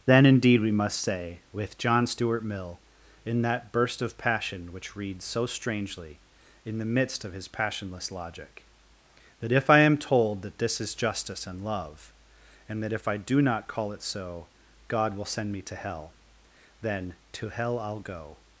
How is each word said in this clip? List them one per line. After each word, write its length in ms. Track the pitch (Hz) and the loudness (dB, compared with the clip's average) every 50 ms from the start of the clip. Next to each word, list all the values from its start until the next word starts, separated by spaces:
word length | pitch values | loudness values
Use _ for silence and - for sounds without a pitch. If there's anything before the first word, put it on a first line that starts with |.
| _ | _
Then 200 | - 131 131 139 | 8 8 10 10
indeed 360 | 135 131 127 127 127 120 113 | 10 8 8 8 8 6 6
we 100 | 107 110 | 4 2
must 280 | 104 104 104 101 - - | 2 2 2 0 -2 -2
say, 420 | - 113 98 90 87 85 87 87 _ _ | -2 -2 -4 -4 -6 -10 -12 -14 _ _
with 260 | - 104 104 - - | -8 -8 -6 -6 -8
John 300 | - - 120 117 120 120 | -2 2 4 4 4 4
Stuart 360 | 117 - - 120 117 117 117 110 | 2 0 -2 0 0 0 -2 -4
Mill, 360 | 107 104 98 92 87 87 - _ - _ _ - - - _ _ | -6 -6 -6 -8 -10 -12 -16 _ -20 _ _ -20 -20 -20 _ _
in 180 | 113 120 120 117 | -2 0 0 2
that 280 | 117 120 127 - - | 2 0 -2 -4 -2
burst 300 | - 117 120 123 - - | 2 2 2 2 0 -4
of 160 | 123 110 - | -6 -6 -6
passion 560 | - - 120 113 107 - - 101 92 87 87 87 | -2 0 0 0 0 -2 -6 -8 -8 -12 -12 -12
which 220 | 95 - - - | -12 -12 -12 -10
reads 300 | 104 101 98 95 92 - | -8 -6 -6 -6 -8 -8
so 200 | - - 117 120 | -4 -2 -2 -2
strangely 720 | 120 - - - 123 110 104 101 92 - - 85 78 73 - _ _ _ _ - - - _ _ | -2 -4 -6 -4 -4 -2 -2 -4 -6 -8 -12 -12 -16 -16 -20 _ _ _ _ -20 -20 -20 _ _
in 140 | 113 110 110 | -8 -6 -4
the 60 | 110 | -2
midst 380 | 110 117 127 131 123 - - - | 0 2 2 2 2 -2 -8 -8
of 100 | 101 90 | -10 -10
his 140 | 95 92 | -10 -12
passionless 640 | - - - 110 104 - - 104 95 90 90 - - | -10 -4 -2 -2 -2 -2 -6 -8 -10 -10 -10 -10 -8
logic, 520 | 98 90 87 82 78 - 76 - _ - - _ _ _ _ _ _ _ _ _ _ - - - _ _ | -8 -8 -10 -10 -12 -14 -18 -18 _ -20 -20 _ _ _ _ _ _ _ _ _ _ -20 -20 -20 _ _
that 100 | 117 113 | -2 2
if 180 | 123 135 131 - | 2 4 8 8
I 100 | 151 151 | 8 8
am 180 | 151 151 151 | 8 6 4
told 440 | 147 - - 139 123 113 107 104 98 | 2 2 4 4 4 4 4 0 -4
that 160 | 90 101 - | -8 -12 -4
this 240 | - 117 113 - - | -4 -2 -2 -2 -4
is 140 | 110 101 - | -6 -8 -4
justice 500 | - 120 110 101 - - - 95 - - | -2 -2 -2 -2 -4 -6 -8 -10 -10 -10
and 180 | 95 90 92 98 | -10 -10 -8 -6
love, 480 | 107 110 95 85 76 76 - - - _ _ _ _ - - - - - - - | -4 -4 -4 -6 -8 -14 -18 -20 -20 _ _ _ _ -20 -20 -20 -20 -20 -20 -12
and 160 | - 110 107 107 | -8 -6 -4 -4
that 100 | 107 110 | -4 -4
if 140 | 107 - | -2 -2
I 100 | 110 104 | -2 -2
do 240 | 107 98 - 127 143 | -2 -2 2 4 4
not 260 | 143 131 113 107 - | 4 4 2 0 -4
call 240 | - - 117 107 104 | -6 -4 -4 -4 -4
it 100 | 104 95 | -6 -8
so, 460 | - - - 104 92 90 87 85 82 - _ _ - _ - - - | -8 -8 -8 -6 -8 -8 -10 -10 -12 -16 _ _ -20 _ -20 -20 -10
God 280 | - 120 113 110 110 98 | -4 0 0 0 0 -2
will 100 | 101 104 | -6 -6
send 260 | - - - 107 104 | -6 -4 -4 -4 -4
me 100 | 101 98 | -6 -6
to 140 | - - 98 | -8 -10 -12
hell, 400 | - - 101 90 80 78 78 - _ _ _ - _ _ _ _ - - - _ _ | -8 -8 -8 -8 -8 -12 -14 -20 _ _ _ -20 _ _ _ _ -20 -20 -20 _ _
then 320 | - 110 104 95 92 90 87 - _ _ - | -4 -4 -2 -2 -4 -8 -10 -14 _ _ -12
"to 160 | - 117 104 | -10 -10 -8
hell 280 | - 120 117 120 120 | -6 -4 -2 -2 -2
I'll 220 | 120 110 104 107 110 | -4 -4 -6 -8 -8
go." 400 | 92 - 92 82 78 76 - - _ _ _ _ | -10 -10 -12 -12 -12 -16 -18 -20 _ _ _ _